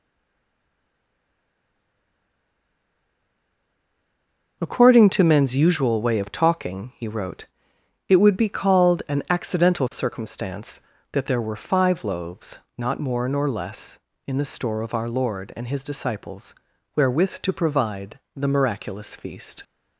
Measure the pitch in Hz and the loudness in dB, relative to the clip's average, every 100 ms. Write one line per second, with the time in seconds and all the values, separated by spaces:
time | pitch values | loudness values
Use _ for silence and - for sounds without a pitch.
0 | _ _ _ _ _ _ _ _ _ _ | _ _ _ _ _ _ _ _ _ _
1 | _ _ _ _ _ _ _ _ _ _ | _ _ _ _ _ _ _ _ _ _
2 | _ _ _ _ _ _ _ _ _ _ | _ _ _ _ _ _ _ _ _ _
3 | _ _ _ _ _ _ _ _ _ _ | _ _ _ _ _ _ _ _ _ _
4 | _ _ _ _ _ _ 165 - 247 240 | _ _ _ _ _ _ -8 6 8 10
5 | 208 - 170 151 135 131 160 160 131 113 | 8 6 6 6 4 4 2 4 0 2
6 | 117 110 101 - 165 165 90 95 123 _ | 0 0 -2 2 2 2 -6 -8 -10 _
7 | 110 110 92 - - _ _ _ _ _ | -8 -6 -6 -8 -18 _ _ _ _ _
8 | _ 180 208 196 220 - 196 190 180 170 | _ 6 6 4 -2 0 2 4 4 2
9 | - 143 - 175 - 160 175 175 127 - | -2 -4 -2 -4 -2 2 2 2 -2 -2
10 | 123 - 110 - 101 95 - - _ _ | -4 -4 -10 -6 -6 -6 -10 -14 _ _
11 | _ 139 131 123 110 107 - 185 185 170 | _ -6 -2 -2 -2 -6 -2 0 2 0
12 | 104 87 85 - - - _ - 120 139 | -4 -4 -6 -10 -14 -16 _ -6 -4 -4
13 | 139 120 123 143 143 107 92 104 - - | -2 -2 -2 -2 -2 -4 -6 -10 -14 -18
14 | _ _ - 135 143 - 120 110 110 117 | _ _ -6 -4 -2 -4 -4 -4 -4 -4
15 | 117 120 127 98 98 - 120 139 139 143 | -2 -2 -2 -4 -8 -10 -6 -6 -6 -6
16 | 131 107 - 95 - - _ _ _ - | -4 -6 -10 -12 -14 -18 _ _ _ 0
17 | 135 131 190 - - - 165 139 110 98 | 2 2 -2 -2 -6 -2 0 0 -2 -4
18 | 101 - _ 135 143 139 131 98 - 101 | -10 -14 _ -6 -2 2 0 -2 -8 -10
19 | 104 - 95 92 - - - _ _ | -10 -10 -10 -10 -12 -14 -16 _ _